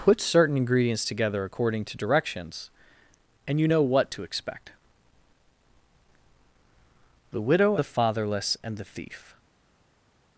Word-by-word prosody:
Put 200 Hz, +2 st, +6 dB
certain 165 Hz, -7 st, +4 dB
ingredients 120 Hz, -3 st, +1 dB
together 105 Hz, -4 st, -2 dB
according 110 Hz, +2 st, -3 dB
to -, -, -11 dB
directions, -, -, -2 dB, 0.8 s
and 145 Hz, +2 st, 0 dB
you 160 Hz, -, +3 dB
know 160 Hz, -1 st, +4 dB
what 135 Hz, -1 st, +2 dB
to -, -, -8 dB
expect. -, -, -8 dB, 2.6 s
The 120 Hz, -, -4 dB
widow 200 Hz, -, +4 dB
the 145 Hz, -, +1 dB
fatherless 110 Hz, -5 st, -1 dB
and 110 Hz, -2 st, -8 dB
the 100 Hz, -, -10 dB
thief. -, -, -15 dB
120 Hz, 115 wpm, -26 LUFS, 110-155 Hz, 2.6 s, Put